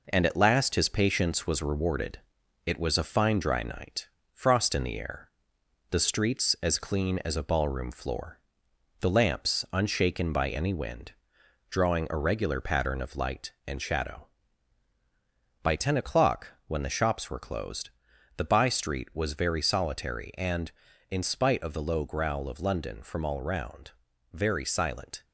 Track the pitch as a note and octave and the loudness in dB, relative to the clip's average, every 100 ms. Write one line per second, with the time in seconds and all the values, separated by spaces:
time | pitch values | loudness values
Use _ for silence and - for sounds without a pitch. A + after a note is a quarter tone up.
0 | - F#2+ E2+ E2+ G#2 B2+ - - E2+ - | 2 4 4 6 6 6 2 0 0 2
1 | G2+ - F2 - - D#2 D2 D2 E2+ C#2 | 2 2 0 0 -2 -2 0 0 0 -2
2 | - - _ _ _ _ - F2 D#2+ F2 | -4 -8 _ _ _ _ -6 -2 0 0
3 | D#2+ A#2 G#2+ G#2+ D#2 B1 A1+ - - - | 0 2 4 2 0 -2 -2 -8 -10 -12
4 | - _ _ - C3 B2 - C#2+ B1+ G#1+ | -12 _ _ -2 2 4 2 0 0 -4
5 | - - - _ _ _ _ _ _ E2 | -8 -10 -16 _ _ _ _ _ _ 0
6 | - - A2 C3 - - E2+ - - G2 | 2 2 0 2 0 2 0 0 0 0
7 | F#2+ F#2 D#2+ D#2 D2 D#2+ D2 C2+ B1 - | 2 0 0 -2 2 2 2 0 -6 -6
8 | C2+ A#1 - - _ _ _ _ _ _ | -6 -6 -6 -16 _ _ _ _ _ _
9 | F#2+ G2 G#2+ B1+ - - - F#2 G#2 - | 2 4 4 2 -2 -4 -2 -2 0 2
10 | F#2 F2 E2+ C#2 C2+ B1 F2+ F2 A#1 A#1 | 0 2 0 0 0 0 -2 -2 -6 -8
11 | - _ _ _ _ _ _ F#2+ F2+ E2+ | -14 _ _ _ _ _ _ 2 2 2
12 | D#2+ D#2 D2+ G#2+ F#2+ C2+ - C#2 C2 C2 | 0 0 0 2 0 -2 0 0 0 -2
13 | B1+ C2+ C2 - - _ - C#2 - D2 | -4 -4 -4 -6 -12 _ -10 -8 -2 -2
14 | - - - _ _ _ _ _ _ _ | -2 -10 -20 _ _ _ _ _ _ _
15 | _ _ _ _ _ _ E2 D#2+ C3+ C#3+ | _ _ _ _ _ _ 0 2 2 0
16 | - E3 A#2 - - _ _ D2+ C#2 - | 2 6 6 2 -8 _ _ -4 -2 2
17 | A2+ A2 - C2+ - A1+ G1+ - - _ | 2 0 -6 -10 -6 -6 -6 -10 -12 _
18 | _ _ _ - E2+ G#2+ B2+ - - C2+ | _ _ _ -6 4 6 6 2 -2 -4
19 | - D#2 D#2 D2 F2 D#2+ - G2 E2 - | -4 -4 -4 0 0 2 0 0 0 -4
20 | C2 A#1 - - F2+ F2 E2+ _ _ _ | -6 -6 -8 -6 -2 -2 -4 _ _ _
21 | _ F#2 F2+ - C3 B2+ E2 D#2 D2+ E2 | _ -2 -2 2 2 2 -2 -4 0 0
22 | D2 D2+ D#2 C#2+ C#2 C2 F#2+ F2+ C2 A1 | 0 -2 -2 -2 -4 -2 0 0 -2 -10
23 | - E2+ D2+ C#2+ C#2 F2+ A1+ - - _ | -8 -4 -2 -2 -2 -4 -4 -12 -20 _
24 | _ _ _ E2 G#2+ F2 C2 - E2 A#1+ | _ _ _ -2 0 0 -2 -2 -2 -4
25 | - - _ | -12 -16 _